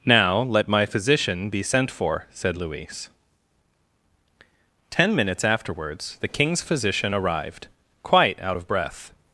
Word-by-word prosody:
"Now, 115 -4 +6
let 110 -4 +1
my 105 0 +3
physician 105 -5 0
be 100 - -3
sent 130 +5 +1
for," - - -3
said 90 -2 -3
Louis. 80 -4 -9 1.8
Ten - - +3
minutes 95 -3 0
afterwards 110 0 -3
the - - -2
king's 160 +4 +1
physician 105 - -1
arrived, 90 -6 -4 0.3
quite - - +4
out 90 0 -3
of 90 0 -10
breath. - - -4
105 Hz, 130 wpm, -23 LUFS, 90-115 Hz, 1.8 s, Now